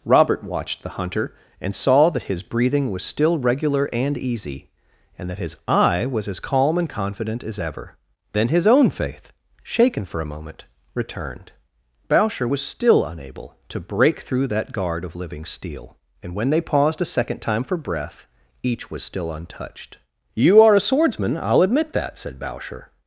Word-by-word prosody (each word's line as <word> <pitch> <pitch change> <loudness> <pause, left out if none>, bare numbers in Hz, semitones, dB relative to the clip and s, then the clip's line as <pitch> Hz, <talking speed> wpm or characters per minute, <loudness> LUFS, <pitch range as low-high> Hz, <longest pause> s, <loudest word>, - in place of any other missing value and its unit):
Robert - - +5
watched - - -5
the - - -10
hunter - - -4 0.2
and 100 +1 -5
saw 140 - +6
that 125 -9 -4
his 95 -2 -5
breathing 125 +4 0
was 95 -1 -5
still 160 +3 +1
regular 140 +2 +1
and 135 +4 -1
easy, 110 - -6 0.5
and 90 - -7
that 90 +2 -7
his 85 -5 -5
eye 90 +6 +3
was 115 -6 -3
as 95 -3 -4
calm 140 +5 +1
and 170 -2 -1
confident 110 +2 -5
as 105 -1 -7
ever. 80 -4 -7 0.4
Then 105 +2 +2
his 175 +7 +2
own 265 +5 +7
faith, - - -7 0.3
shaken 240 - +2
for 80 -2 -6
a 75 -2 -6
moment, 75 +1 -12 0.3
returned. - - -7 0.6
Boucher 210 - +2
was 135 +3 -1
still 235 +11 +3
unable 70 -6 -12
to - - -6
break - - +2
through 130 +1 -1
that 110 -1 -3
guard 85 -4 -3
of 90 -1 -10
living 80 -3 -9
steel, 80 - -8 0.3
and 90 - -9
when 110 +7 -1
they 155 +2 +3
paused 155 +1 +1
a 175 - 0
second 120 - -2
time 110 +2 -1
for 185 - -2
breath 160 - -7 0.4
each 120 -2 -3
was - - -5
still 85 -4 -5
untouched. 80 +2 -12 0.4
"You 190 - +8
are 220 -1 +8
a 200 - +6
swordsman, 270 +11 +1
I'll - - +3
admit 295 +11 +2
that," - - -4
said - - -7
Boucher. - - -9
120 Hz, 175 wpm, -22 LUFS, 95-155 Hz, 0.6 s, You